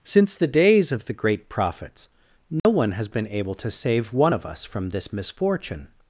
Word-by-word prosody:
'Since 200 -1 +4
the 170 - +1
days 175 +4 +6
of 120 -5 -4
the - - -6
great 105 -1 -1
prophets - - -5 0.4
no 160 +7 +2
one 115 - +1
has 105 +2 -5
been 110 0 -4
able 100 -2 -5
to 115 - -7
save 115 0 0
one 150 +6 +4
of - - -2
us - - -7
from 95 -5 -7
this 95 -1 -5
misfortune. 105 - -4
115 Hz, 195 wpm, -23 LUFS, 105-170 Hz, 0.4 s, days